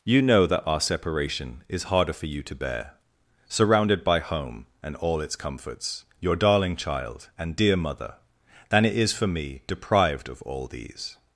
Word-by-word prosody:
You 130 Hz, +5 st, +5 dB
know 110 Hz, -8 st, +7 dB
that -, -, 0 dB
our 80 Hz, -1 st, 0 dB
separation 70 Hz, -6 st, -2 dB
is 90 Hz, -1 st, -4 dB
harder 90 Hz, -4 st, +2 dB
for 80 Hz, -, -10 dB
you 75 Hz, -2 st, -6 dB
to -, -, -11 dB
bear, -, -, -6 dB, 0.5 s
surrounded 105 Hz, -4 st, +4 dB
by 85 Hz, -1 st, +4 dB
home 75 Hz, -5 st, -7 dB, 0.2 s
and 75 Hz, -1 st, -9 dB
all 80 Hz, 0 st, -2 dB
its 75 Hz, -, -5 dB
comforts, 70 Hz, -4 st, -7 dB
your 90 Hz, -1 st, +1 dB
darling 100 Hz, -2 st, +4 dB
child -, -, -6 dB
and 80 Hz, -1 st, -6 dB
dear 105 Hz, -3 st, +4 dB
mother, 75 Hz, -5 st, -6 dB, 0.5 s
than 105 Hz, +1 st, +6 dB
it 115 Hz, 0 st, +2 dB
is 110 Hz, -2 st, +3 dB
for 110 Hz, -1 st, -1 dB
me 70 Hz, -7 st, -5 dB
deprived -, -, +2 dB
of -, -, -13 dB
all 65 Hz, -1 st, -8 dB
these. -, -, -11 dB
85 Hz, 175 wpm, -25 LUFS, 75-105 Hz, 0.5 s, know